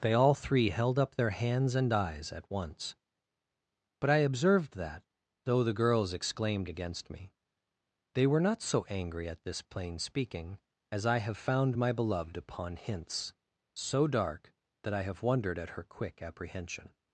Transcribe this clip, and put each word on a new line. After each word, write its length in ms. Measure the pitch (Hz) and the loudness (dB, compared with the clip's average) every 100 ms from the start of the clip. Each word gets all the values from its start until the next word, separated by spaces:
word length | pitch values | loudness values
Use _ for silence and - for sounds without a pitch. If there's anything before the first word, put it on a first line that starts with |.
They 120 | 110 | 4
all 180 | 117 135 | 6 6
three 360 | 143 - 135 110 | 4 2 4 4
held 280 | 85 120 127 | 2 2 2
up 180 | 135 | 0
their 140 | - 117 | 0 -2
hands 460 | 95 120 123 135 | 0 0 2 2
and 180 | 131 127 | 2 2
eyes 380 | 107 90 76 76 | 2 0 -6 -10
at 180 | 87 - | -12 -6
once. 460 | 98 82 71 - - _ _ _ _ _ _ _ _ _ _ | -4 -4 -8 -14 -14 _ _ _ _ _ _ _ _ _ _
But 100 | 131 | 4
I 180 | 151 143 | 4 4
observed 480 | 127 170 196 151 | 4 4 4 2
that, 280 | 95 82 82 _ _ _ _ | -4 -6 -6 _ _ _ _
though 180 | - 123 | 0 2
the 120 | 117 | 2
girls 360 | 113 117 117 95 | 2 4 4 2
exclaimed 560 | 90 - - 107 104 90 | -2 -6 -2 -2 -2 -4
against 440 | 85 87 87 - | -6 -6 -8 -12
me, 200 | - 92 _ _ _ _ _ _ _ _ | -14 -14 _ _ _ _ _ _ _ _
they 140 | 127 135 | 2 4
were 140 | 156 | 4
not 200 | 185 220 | 2 0
so 220 | - 127 - | 0 0 0
angry 400 | 98 87 85 85 | -4 -4 -6 -6
at 140 | 82 | -8
this 180 | 92 - | -8 -8
plain 380 | - 101 87 85 | -8 -8 -6 -6
speaking 600 | - 139 127 87 82 98 _ _ _ | -6 -6 -6 -6 -10 -14 _ _ _
as 140 | 107 | -2
I 140 | 113 120 | 2 2
have 180 | 110 104 | 0 -4
found 400 | - 131 135 117 | 0 2 2 2
my 160 | 123 | 0
beloved 440 | 117 110 92 80 85 | 2 0 0 -2 -8
upon 400 | - - 87 82 | -10 -8 -8 -8
hints 580 | - 95 - - - _ _ _ _ | -6 -8 -6 -10 -10 _ _ _ _
so 340 | - - 135 156 | -12 -2 0 2
dark 440 | 127 87 78 - _ _ _ | 2 0 -4 -16 _ _ _
that 100 | 107 | -4
I 80 | 101 | -4
have 200 | 95 92 | -4 -2
wondered 360 | 117 131 101 85 | 0 0 0 -4
at 120 | 85 | -8
her 140 | - | -10
quick 380 | - - 104 - | -14 -8 -8 -8
apprehension. 720 | 82 - 87 95 85 - - _ _ | -14 -10 -10 -8 -8 -12 -14 _ _